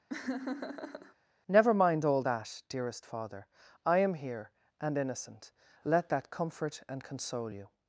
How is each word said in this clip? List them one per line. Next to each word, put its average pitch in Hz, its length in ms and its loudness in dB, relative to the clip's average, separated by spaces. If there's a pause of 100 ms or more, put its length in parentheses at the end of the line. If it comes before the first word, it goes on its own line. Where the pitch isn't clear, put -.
(1500)
"Never 220 280 8
mind 170 300 4
all 139 180 4
that, 120 480 -4
dearest 123 360 -6
father! 104 420 -10 (380)
I 170 140 6
am 196 160 2
here 123 360 -8 (280)
and 151 180 -2
innocent, 123 540 -6 (320)
let 165 260 2
that 139 220 -2
comfort 165 560 -6
and 135 160 -10
console 120 500 -8
you." 98 200 -14 (200)